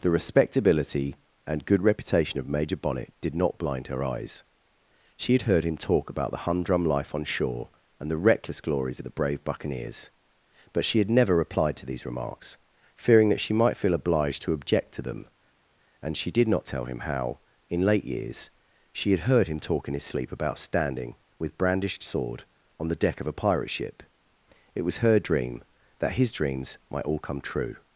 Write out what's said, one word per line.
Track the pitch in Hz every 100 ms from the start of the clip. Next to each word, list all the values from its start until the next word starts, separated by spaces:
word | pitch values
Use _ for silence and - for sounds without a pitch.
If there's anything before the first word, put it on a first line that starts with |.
The | 90
respectability | 82 - - - 139 101 78 71 71 69 - _ _
and | - 78
good | - 98
reputation | 101 104 - 90 78 71
of | 65
Major | 73 78
Bonnet | 71 76 64 53 _
did | 82
not | 76 90 -
blind | 78 65
her | 64 65
eyes. | 67 58 57 - _ _ _ _ _ _ _
She | - -
had | 127
heard | - 87
him | 82 78
talk | - 82 -
about | 76 62
the | - -
humdrum | 90 90 90
life | 82 71 71
on | 76
shore | 76 - 69 60 57 _ _ _
and | 76
the | 80
reckless | 101 104 - 73
glories | - 71 65 62
of |
the | 64
brave | - 71 71
buccaneers, | 73 71 78 65 57 - - _ _ _ _ _ _
but | -
she | - 110
had | 101
never | 120 110
replied | 85 80 - 78
to | -
these | 64 64
remarks, | - 62 57 - - - _ _ _
fearing | _ - 113 107
that | -
she | -
might | 107 117 -
feel | 98
obliged | 82 87 80 71 -
to | -
object | 80 - 104 -
to | -
them, | 62 55 50 _ _ _ _ _ _ _
and | 78 78
she | 92
did | 113 110
not | 92
tell | - 67
him | 62 60 76
how, | 67 62 62 _ _ _
in | 87
late | 95 107
years, | 64 58 55 - - _ _ _ _
she | - 104
had | 90 92
heard | 127 87
him | 78
talk | - 78 -
in |
his | 71
sleep | - 71 64
about | 65 76 -
standing, | - 90 73 64 60 - _ _
with | 80 -
brandished | 92 92 95 -
sword, | - 78 60 58 - _ _ -
on | 82
the | 82
deck | 92 -
of | 73
a | 73
pirate | 104 82 55
ship. | - 53 - - _ _ _ _ _ _
It | 101
was | 85 -
her | 117 110
dream, | - 76 62 58 - _ _ _
that | 76
his | 95 123
dreams | - 71 67 65 - _
might | 71
all | 71 78
come | - 71
true. | - 71 58 52 _